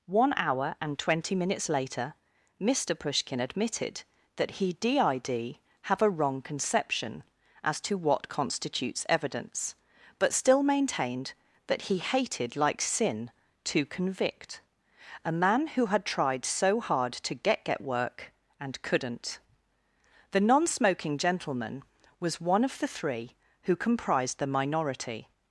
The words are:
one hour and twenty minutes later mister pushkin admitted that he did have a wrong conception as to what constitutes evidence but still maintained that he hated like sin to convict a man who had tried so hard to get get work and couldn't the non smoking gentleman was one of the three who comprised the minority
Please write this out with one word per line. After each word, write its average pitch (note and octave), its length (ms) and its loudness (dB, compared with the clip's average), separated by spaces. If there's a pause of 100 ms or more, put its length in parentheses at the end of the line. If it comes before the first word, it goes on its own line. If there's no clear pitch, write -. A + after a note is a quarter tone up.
one A#3 280 4
hour C#3+ 460 0
and D3 160 -4
twenty E3 380 0
minutes F#3 340 0
later C3+ 460 -2 (440)
mister G#3+ 360 0
pushkin - 440 -2
admitted - 600 -4 (340)
that - 160 -2
he F#3 220 -2
did C#3 840 0 (240)
have - 180 2
a A3 80 6
wrong C#3+ 320 0
conception - 840 -4 (400)
as D3+ 180 0
to G3+ 160 -2
what D3+ 300 2
constitutes - 800 -4
evidence - 680 -2 (420)
but - 160 2
still C4+ 300 6
maintained E3+ 680 0 (340)
that - 160 -2
he F#3+ 160 0
hated A#3 560 -2
like D3 260 2
sin A#2+ 480 0 (360)
to D3 200 2
convict - 760 -4 (640)
a D#3+ 80 -2
man G3 360 2
who C4 180 2
had G3+ 180 0
tried C3 420 0
so G3+ 360 2
hard B2+ 320 0
to - 220 -6
get - 280 0
get - 160 -2
work B2 540 -4 (260)
and C3+ 220 -8
couldn't - 560 -2 (920)
the G3 100 4
non B3+ 240 6
smoking F3 540 0
gentleman C#3 640 -2 (360)
was E3+ 220 -4
one F3+ 220 4
of C4+ 160 -2
the D4+ 80 -2
three B2 480 -6 (280)
who F#3 120 2
comprised E3+ 640 0
the C#3+ 80 0
minority C3+ 840 -2 (220)